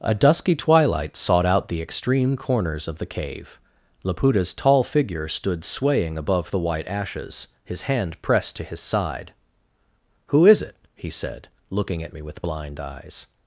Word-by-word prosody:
A 110 - +2
dusky 155 - +5
twilight 150 - +3
sought 90 0 +3
out 95 +1 +2
the 85 -1 -4
extreme 130 - +1
corners 90 - -2
of 80 -1 -7
the - - -6
cave. - - -9 0.4
Laputa's 95 0 +1
tall 135 -1 +4
figure 90 - -1
stood 85 +1 -3
swaying 130 - 0
above 90 +3 -1
the 95 - -1
white 85 -2 -3
ashes, 100 +1 -5 0.2
his 90 - -4
hand 110 - -2
pressed - - +1
to - - -5
his - - -9
side. - - -3 1.0
"Who 155 +5 +6
is 215 0 +9
it?" - - -11 0.2
he - - -9
said, - - -4 0.2
looking 95 -4 -3
at 85 - -10
me 80 -3 -12
with 75 0 -12
blind 75 -3 -7
eyes. 70 -2 -8
90 Hz, 165 wpm, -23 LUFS, 80-135 Hz, 1.0 s, is